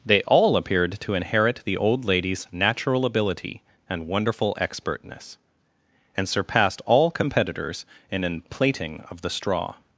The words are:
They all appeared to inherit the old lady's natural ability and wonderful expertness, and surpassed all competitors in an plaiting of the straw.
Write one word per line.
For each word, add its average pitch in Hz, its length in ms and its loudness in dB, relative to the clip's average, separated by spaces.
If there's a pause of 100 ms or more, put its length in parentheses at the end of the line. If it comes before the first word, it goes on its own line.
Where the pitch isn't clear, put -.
They 104 180 6
all 156 340 4
appeared 90 440 0
to 107 120 -4
inherit 107 520 0
the 98 120 -2
old 120 280 0
lady's 92 480 0
natural 117 520 0
ability 107 580 -2 (260)
and 85 180 -4
wonderful 107 520 0
expertness, - 800 -6 (800)
and 95 120 -2
surpassed 101 560 2
all 147 260 4
competitors 87 720 -2 (260)
in 95 120 -2
an 85 260 -2
plaiting 87 640 -2
of 87 120 -14
the 90 80 -4
straw. - 440 -4 (220)